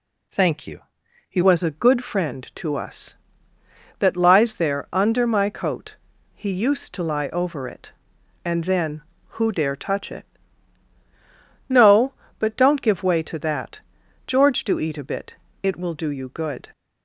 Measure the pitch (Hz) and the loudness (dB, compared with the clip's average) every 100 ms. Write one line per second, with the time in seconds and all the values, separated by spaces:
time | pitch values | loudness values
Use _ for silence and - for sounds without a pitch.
0 | _ _ _ - 185 151 - 76 _ _ | _ _ _ 0 0 0 -10 -14 _ _
1 | _ _ _ - 185 175 170 147 240 247 | _ _ _ 2 4 4 0 2 2 2
2 | - 202 156 131 - - 160 139 101 - | -2 -4 -4 -6 -14 -8 -6 -4 -6 -12
3 | - - _ _ _ _ _ _ - _ | -18 -20 _ _ _ _ _ _ -20 _
4 | 190 180 180 190 226 - 160 143 - 185 | -2 4 6 6 4 0 -2 -2 -4 -2
5 | 208 226 240 220 202 - 165 127 - - | 0 0 0 0 -2 -2 -6 -6 -10 -20
6 | _ _ _ _ 202 185 240 285 - - | _ _ _ _ -6 -2 -2 -2 -6 -6
7 | 165 147 147 175 175 156 127 - - _ | -4 -4 -4 -4 -4 -6 -8 -10 -20 _
8 | _ _ _ _ 170 170 165 185 156 151 | _ _ _ _ -4 -2 0 0 -2 -6
9 | _ _ _ - 226 175 139 139 - 196 | _ _ _ -2 -2 0 -2 -2 -4 -4
10 | - - - _ _ _ _ _ _ _ | -4 -12 -14 _ _ _ _ _ _ _
11 | _ _ _ _ _ _ _ 254 214 208 | _ _ _ _ _ _ _ 6 8 8
12 | 262 _ _ _ 220 - 262 294 226 190 | 4 _ _ _ -4 2 2 4 0 0
13 | 185 170 160 160 156 143 117 - _ _ | 0 0 -2 -4 -4 -4 -8 -16 _ _
14 | _ _ - 262 277 247 - 151 156 147 | _ _ -2 2 4 2 -2 -2 -2 -6
15 | 131 127 - - _ _ 196 185 175 156 | -6 -8 -8 -20 _ _ -4 -2 -6 -4
16 | 156 139 131 - 160 131 - _ _ _ | -6 -4 -8 -6 -6 -6 -12 _ _ _